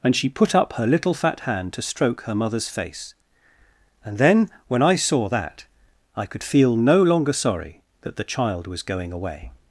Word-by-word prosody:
and 125 +1 +3
she 130 +2 +1
put 215 +6 +2
up 185 - +3
her 115 -2 -3
little 170 +6 +2
fat 165 0 -2
hand 95 -7 -5
to - - -8
stroke 125 -7 -2
her 110 - -6
mother's 115 +1 -2
face. - - -9 0.9
And 105 -1 -10
then, 210 - +5 0.2
when 125 0 0
I 180 +6 +6
saw 150 - +1
that, - - -5 0.5
I - - -5
could - - -11
feel 135 -4 +4
no 140 +11 +5
longer 170 -5 +3
sorry 120 - -3 0.2
that - - -11
the - - -4
child 85 0 -4
was 90 -2 -8
going 90 -3 -6
away. 85 -8 -10
125 Hz, 190 wpm, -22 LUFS, 100-155 Hz, 0.9 s, I